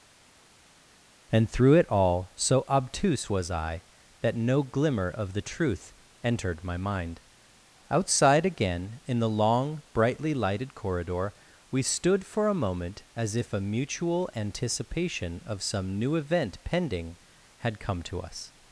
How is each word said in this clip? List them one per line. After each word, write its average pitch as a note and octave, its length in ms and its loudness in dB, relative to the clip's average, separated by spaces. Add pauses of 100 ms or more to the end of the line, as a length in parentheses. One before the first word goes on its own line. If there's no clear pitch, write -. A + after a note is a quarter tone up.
(1300)
And A2+ 160 6
through C3+ 260 8
it F3 140 6
all, F#2 460 2
so - 340 2
obtuse C#3 640 0
was F#2 220 -2
I, E2 320 -4 (400)
that A#2 140 0
no B2 260 2
glimmer C3 480 0
of F#2+ 240 -6
the G#2 80 -2
truth - 500 -2 (320)
entered F#2 400 -2
my F2 120 -4
mind. F2+ 440 -4 (720)
Outside D#3 560 4
again G2+ 600 -2
in A#2+ 140 0
the A2+ 100 2
long, A#2+ 520 2 (120)
brightly B2+ 400 0
lighted G#2+ 400 -2
corridor, F2+ 580 -2 (380)
we C3 120 0
stood F#3+ 440 2
for G#3+ 220 0
a G#3 60 2
moment F#2 500 -2 (120)
as A2+ 200 -2
if A#2 160 -2
a G#2 80 -2
mutual C#3+ 720 -2
anticipation G#2+ 1120 -4
of G#2 160 -6
some F#2+ 360 -4
new C3+ 180 0
event D3+ 480 -2
pending F2+ 520 -4 (420)
had A2+ 220 -4
come F2+ 240 -4
to F2 160 -6
us. - 320 -14 (200)